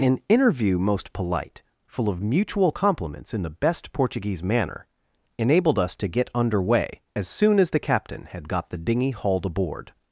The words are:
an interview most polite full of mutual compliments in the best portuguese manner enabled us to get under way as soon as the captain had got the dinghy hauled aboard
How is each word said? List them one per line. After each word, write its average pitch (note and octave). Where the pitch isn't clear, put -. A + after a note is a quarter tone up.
an C3
interview C3+
most G2
polite F2
full -
of F#2
mutual E3+
compliments C#3+
in G#2+
the E2+
best D3
portuguese G2+
manner G2+
enabled C#3+
us F2+
to G2+
get A2+
under A#2
way G2
as G2+
soon G#3
as F3+
the D3+
captain -
had E2
got F2+
the F2
dinghy A#2
hauled F#2+
aboard E2+